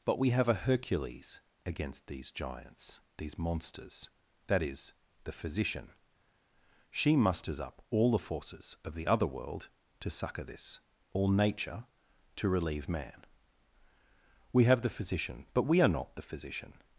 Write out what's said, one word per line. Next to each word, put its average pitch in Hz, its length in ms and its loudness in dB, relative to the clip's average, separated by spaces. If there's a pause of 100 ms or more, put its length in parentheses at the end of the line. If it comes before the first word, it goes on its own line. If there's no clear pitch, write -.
But 110 140 0
we 131 140 2
have 123 180 4
a 110 60 4
Hercules 92 840 -2 (240)
against 78 420 -6
these 67 240 -8
giants, - 680 -8 (160)
these 78 200 -8
monsters; - 720 -4 (380)
that 95 160 4
is, 67 300 -4 (300)
the 78 80 -6
physician; 78 580 -2 (1000)
she - 260 4
musters 90 440 2
up 65 300 -12
all 113 200 4
the 110 80 4
forces - 680 -6
of 76 100 -8
the 82 120 -4
other 104 200 4
world 67 420 -8 (320)
to 92 100 -4
succour - 340 -4
this, - 360 -10 (320)
all 98 160 2
nature 101 580 2 (500)
to 104 120 0
relieve 82 400 0
man. 73 380 -6 (1300)
We 123 120 8
have 120 180 6
the 117 80 0
physician, 85 640 -4
but 120 100 4
we 170 180 4
are 135 60 6
not 71 280 -2
the 78 60 -8
physician. - 600 -12 (160)